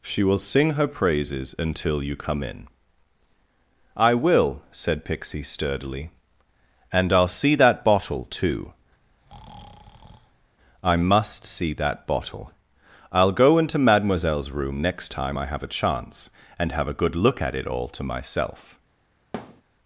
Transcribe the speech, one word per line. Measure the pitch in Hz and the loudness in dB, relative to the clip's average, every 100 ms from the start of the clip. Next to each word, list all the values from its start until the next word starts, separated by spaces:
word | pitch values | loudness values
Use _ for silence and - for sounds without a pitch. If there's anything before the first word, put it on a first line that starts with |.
She | - - | -6 0
will | 95 98 | 2 2
sing | - 135 156 | 2 2 2
her | 139 147 | 0 -4
praises | - 92 76 67 67 65 - | 0 0 0 -2 -4 -6 -4
until | 82 76 80 73 | -4 -2 -2 -2
you | 71 | -4
come | 71 - 73 | -6 -6 -4
in." | 62 50 50 _ _ _ _ _ _ _ _ _ _ _ _ - | -6 -10 -18 _ _ _ _ _ _ _ _ _ _ _ _ 2
"I | 117 | 2
will," | 120 156 151 76 67 _ | 4 4 4 4 -2 _
said | - - 76 | -4 -2 -2
Pixie | - 80 - 78 | -4 -6 -4 -4
sturdily. | 71 - 73 67 67 67 80 _ _ _ _ _ _ _ _ | -4 -2 -2 -4 -6 -10 -10 _ _ _ _ _ _ _ _
"And | 92 92 | 0 4
I'll | 92 90 | 4 4
see | - 143 | 4 2
that | 143 127 - | 6 4 4
bottle, | 110 104 - 69 60 | 2 2 0 -8 -6
too. | - 87 60 50 - _ _ _ _ _ 50 50 50 50 50 50 50 50 - _ _ _ _ _ _ | -2 0 -2 -8 -16 _ _ _ _ _ -20 -20 -20 -20 -20 -20 -20 -20 -20 _ _ _ _ _ _
I | 92 85 | 0 2
must | 87 104 107 - | 4 4 2 -4
see | - - 82 | -2 -2 -2
that | 73 73 - - | -2 -4 -4 -4
bottle. | 69 - - - _ _ _ _ - - | -4 -4 -12 -16 _ _ _ _ -20 -4
I'll | 92 95 | 2 2
go | 92 131 165 | 6 6 6
into | 160 156 | 2 2
Mademoiselle's | 127 104 101 90 82 76 69 | 4 4 4 0 0 -2 -4
room | 69 69 69 | -6 -4 -2
next | 85 - - | -2 -4 -8
time | - 67 71 | -6 -4 -4
I | 69 | -6
have | 71 | -6
a | 67 | -6
chance, | - 95 62 - - - _ - - | -2 -2 -2 -6 -8 -8 _ -20 -4
and | 85 | -4
have | 78 69 | -2 -4
a | 71 | -2
good | 85 | -2
look | 85 113 - | 2 2 2
at | 67 | -6
it | 67 - | -4 -6
all | 62 62 | -6 -6
to | - | -8
myself!" | 67 62 - 87 62 - - _ _ _ _ _ _ - - - _ _ | -8 -6 -4 -4 -4 -8 -20 _ _ _ _ _ _ -14 -14 -20 _ _